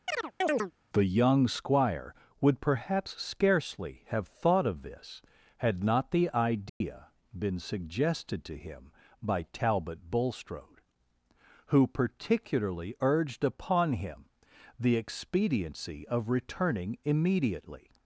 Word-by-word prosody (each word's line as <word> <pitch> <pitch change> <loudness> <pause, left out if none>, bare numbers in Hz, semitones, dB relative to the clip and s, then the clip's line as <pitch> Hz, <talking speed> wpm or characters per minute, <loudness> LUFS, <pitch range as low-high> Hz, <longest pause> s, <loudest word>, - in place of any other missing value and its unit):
The 100 - +5
young 125 +6 +5
squire 115 - +1 0.3
would 140 -2 +5
perhaps 150 +8 -1
scarcely 185 - 0
have 110 -5 -3
thought 180 +3 +3
of 75 -7 -2
this - - -14 0.4
had 100 -6 0
not 115 +5 +2
the 175 0 +3
idea 115 -3 -2 0.3
been 100 -3 -2
suggested 100 - -3
to - - -10
him - - -15 0.3
by - - -1
Talbot 85 -6 -2
Bulstrode, 120 +3 -4 0.8
who 135 -2 +6
particularly 125 - -1
urged 140 -2 +1
upon 175 +2 +1
him - - -8 0.5
the 120 0 +3
expediency 105 - -2
of 120 -2 -1
returning 125 - -1
immediately. 150 - 0
120 Hz, 105 wpm, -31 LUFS, 100-150 Hz, 0.8 s, who